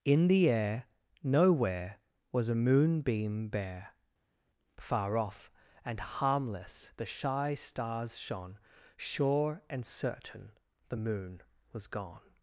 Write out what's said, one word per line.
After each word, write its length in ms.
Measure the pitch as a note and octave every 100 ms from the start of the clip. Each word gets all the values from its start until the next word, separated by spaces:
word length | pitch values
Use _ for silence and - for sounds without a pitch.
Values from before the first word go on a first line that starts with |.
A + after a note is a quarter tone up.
In 240 | - D3 F3+
the 220 | F#3+ E3+
air 380 | A2+ G#2 A2+ - _ _ _
Nowhere 760 | C#3+ C#3 F#3 D#3 G#2 F2+ F2+ G2+ _ _ _
Was 180 | B2+ A2+
a 60 |
moonbeam 960 | A2+ B2 C3+ D#3+ D#3+ C#3+ A2 G#2+ G#2+ A2
bare; 440 | G#2 F#2+ F#2 F#2+ _ _ _ _ _ _ _ _
Far 420 | - - A2+ G2 A2+
off 320 | G#2 - - _ _ _
and 160 | - A2
harmless 880 | - - C#3 C#3 B2+ F#2+ F#2 - - -
the 80 |
shy 480 | A2+ - C#3 C3+ D3
stars 640 | C#3+ - - A2+ A2+ A#2 -
shone 420 | - G2 F2+ G2+ _ - - -
Sure 640 | - - C#3 C#3+ D3+ D#3 _
and 160 | C3
certain 680 | A#2+ - C3 - - G#2+ G2+ _ _ _ _
the 80 | A#2
Moon 460 | A2 G#2 F#2 F#2 - _ _
was 140 | A2 -
gone! 360 | G#2+ F#2 G2 _ _